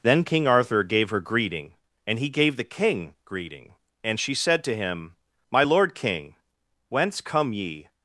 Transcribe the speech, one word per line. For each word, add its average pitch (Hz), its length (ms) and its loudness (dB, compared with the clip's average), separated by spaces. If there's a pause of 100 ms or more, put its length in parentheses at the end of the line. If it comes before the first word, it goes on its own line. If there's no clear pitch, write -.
Then 139 200 6
King 156 240 0
Arthur 120 360 4
gave 107 260 0
her 107 100 -2
greeting 87 540 -4 (340)
and 110 120 -2
he 143 100 -2
gave 147 280 2
the 123 60 -4
King 110 500 -4 (120)
greeting, 82 500 -12 (280)
and 110 160 -2
she - 140 -4
said 165 300 0
to 123 120 -2
him," 87 400 -6 (360)
My 131 120 4
lord 175 320 4
King, 85 400 -4 (540)
whence 170 320 -2
come 151 320 -2
ye 85 360 -8 (160)